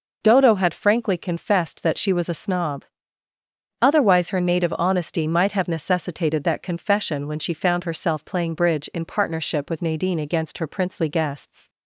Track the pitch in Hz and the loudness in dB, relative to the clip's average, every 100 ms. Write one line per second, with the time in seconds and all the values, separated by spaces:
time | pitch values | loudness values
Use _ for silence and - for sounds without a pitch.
0 | _ _ 214 247 262 196 185 - 202 233 | _ _ 4 6 6 4 0 0 0 0
1 | 226 185 - 170 - 196 165 - 170 - | 0 -2 -2 -6 0 0 0 -2 -2 0
2 | - 175 170 165 - 180 165 143 _ _ | 0 0 0 -2 -2 -2 -2 -6 _ _
3 | _ _ _ _ _ _ _ _ 247 311 | _ _ _ _ _ _ _ _ 4 6
4 | 220 180 170 185 180 180 175 - 180 185 | 6 4 4 0 2 2 0 0 2 2
5 | 170 - 156 165 196 202 180 160 - 180 | 0 -2 0 2 2 0 -2 -2 0 0
6 | - - 160 156 156 156 - 170 - 202 | -2 -2 -2 0 0 -2 -4 -6 0 0
7 | - 143 143 151 - 165 180 175 175 160 | 0 -4 -4 -4 -4 0 0 0 -2 -2
8 | 175 156 - 180 170 160 175 156 - 165 | -2 -2 -4 -4 -2 0 0 0 -4 -6
9 | 165 - 196 160 - 156 143 165 165 160 | -4 -2 -2 -2 -2 -4 -4 -4 -2 -2
10 | 185 170 147 160 160 - 160 - 185 - | -2 -2 -2 -2 -4 -6 -8 -4 -4 -2
11 | 156 165 151 143 - - - _ | -2 0 -2 -4 -10 -12 -14 _